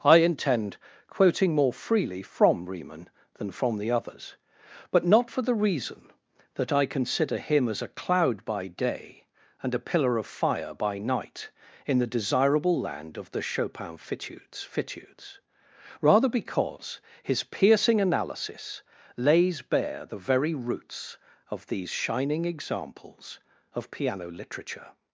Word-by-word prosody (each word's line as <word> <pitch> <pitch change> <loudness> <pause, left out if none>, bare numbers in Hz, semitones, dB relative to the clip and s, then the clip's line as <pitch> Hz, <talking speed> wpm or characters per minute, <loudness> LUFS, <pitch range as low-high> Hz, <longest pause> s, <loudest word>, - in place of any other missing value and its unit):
I 150 +3 +11
intend 135 - +2 0.3
quoting 185 -2 +4
more 140 -4 +4
freely 120 - -1
from 90 - +3
Riemann 85 -2 -10 0.3
than 100 -1 -6
from 115 +3 -1
the 105 +3 -2
others, 120 -1 -4 0.5
but - - +4
not 225 +6 +6
for 255 - -2
the 245 +1 +2
reason 205 - -1 0.5
that - - -2
I 140 -1 +4
consider 135 +4 0
him 145 -6 +2
as 110 - -3
a - - -6
cloud 170 - +1
by 100 -4 -4
day 90 - -5 0.3
and 125 -1 -2
a - - 0
pillar 130 -9 +1
of 110 - -2
fire - - -2
by 105 -1 -2
night 120 +5 -4 0.3
in 130 -3 +2
the 125 - +1
desirable 140 - +2
land 75 +2 -8
of - - -10
the - - -4
Chopin 80 -1 -4
fitudes - - -9
fitudes, - - -8 0.6
rather 215 - +6
because 235 -2 -3 0.2
his - - 0
piercing 215 +2 +5
analysis 185 -4 -2 0.4
lays 160 +4 +4
bare - - -2
the - - -9
very 130 - +1
roots 120 -4 -6 0.3
of - - -7
these 90 -3 -5
shining 145 +8 -1
examples 170 -4 -7 0.4
of - - -6
piano 90 -3 -4
literature. 85 - -10
135 Hz, 140 wpm, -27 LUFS, 105-175 Hz, 0.6 s, I